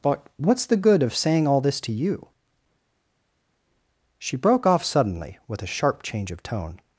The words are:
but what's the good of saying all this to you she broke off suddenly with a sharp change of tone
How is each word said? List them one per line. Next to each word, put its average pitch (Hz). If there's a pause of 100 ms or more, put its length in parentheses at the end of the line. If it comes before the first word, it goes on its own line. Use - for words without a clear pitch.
but 143 (100)
what's 202
the 226
good 196
of 117
saying 156
all 139
this 139
to -
you 139 (1900)
she -
broke 233
off 180
suddenly 90 (100)
with 107
a 92
sharp -
change 98
of 82
tone 82 (160)